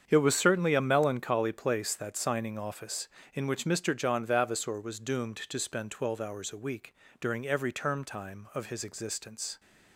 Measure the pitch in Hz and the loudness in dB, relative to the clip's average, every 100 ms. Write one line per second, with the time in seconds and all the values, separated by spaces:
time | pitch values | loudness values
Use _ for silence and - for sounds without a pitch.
0 | _ 156 143 135 180 185 170 143 131 139 | _ 6 6 6 4 4 4 4 6 6
1 | 147 123 - 117 113 - 131 113 104 - | 6 2 0 2 2 0 0 0 -2 -6
2 | 104 - - 117 113 107 104 - 110 - | -6 -4 0 0 -2 -6 -8 -8 -10 -8
3 | - - - - 139 131 165 175 - 131 | -10 -16 -10 -4 -2 -2 0 2 2 0
4 | 131 120 113 120 120 113 - 107 110 107 | 2 0 4 4 4 0 -2 -6 -6 -8
5 | 110 131 117 110 - 127 - 120 107 - | -2 -2 -2 -6 -8 -6 -4 -6 -8 -4
6 | 120 110 107 101 95 104 131 117 - _ | -2 -2 -6 -6 -8 -8 -8 -8 -12 _
7 | - _ 123 117 135 139 131 - 147 139 | -20 _ -2 -2 0 0 0 0 -2 -2
8 | 135 104 95 98 107 139 110 120 107 - | -6 -8 -10 -12 -8 -8 -6 -8 -8 -8
9 | 113 - 110 110 - - _ _ _ | -6 -6 -10 -10 -10 -10 _ _ _